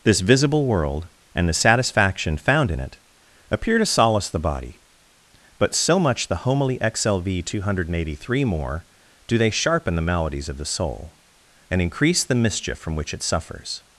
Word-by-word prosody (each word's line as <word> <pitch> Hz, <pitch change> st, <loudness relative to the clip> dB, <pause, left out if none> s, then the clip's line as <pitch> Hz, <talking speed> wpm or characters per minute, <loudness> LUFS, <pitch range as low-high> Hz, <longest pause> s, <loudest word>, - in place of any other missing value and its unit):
This 110 Hz, -4 st, +5 dB
visible 140 Hz, +7 st, +4 dB
world, 80 Hz, -, -2 dB, 0.3 s
and 85 Hz, -, +1 dB
the 85 Hz, -, 0 dB
satisfaction 105 Hz, -4 st, +3 dB
found 75 Hz, -, +2 dB
in -, -, -5 dB
it, 65 Hz, -1 st, -11 dB, 0.5 s
appear 225 Hz, 0 st, +1 dB
to 220 Hz, -, +3 dB
solace 110 Hz, -, +3 dB
the -, -, -4 dB
body, 65 Hz, -5 st, -6 dB, 0.8 s
but -, -, +1 dB
so -, -, +4 dB
much -, -, +1 dB
the -, -, -2 dB
HOMILY 130 Hz, -1 st, -1 dB
X 110 Hz, 0 st, 0 dB
L 100 Hz, -4 st, +1 dB
V 90 Hz, -1 st, -4 dB
two 105 Hz, -, -5 dB
hundred 95 Hz, -4 st, -3 dB
eighty 80 Hz, -3 st, -5 dB
three 130 Hz, +3 st, -1 dB
more 80 Hz, -, -4 dB, 0.4 s
do 115 Hz, -, +2 dB
they 115 Hz, -1 st, +3 dB
sharpen 160 Hz, -, +1 dB
the 85 Hz, -, -1 dB
maladies 80 Hz, -4 st, -3 dB
of 70 Hz, -, -9 dB
the 75 Hz, -, -10 dB
soul, -, -, -5 dB, 0.5 s
and 90 Hz, 0 st, +1 dB
increase 150 Hz, -, +2 dB
the 130 Hz, -, -1 dB
mischief 115 Hz, -7 st, -1 dB
from 80 Hz, -, -7 dB
which 75 Hz, -, -6 dB
it -, -, -9 dB
suffers. -, -, -4 dB
95 Hz, 185 wpm, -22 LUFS, 80-120 Hz, 0.8 s, This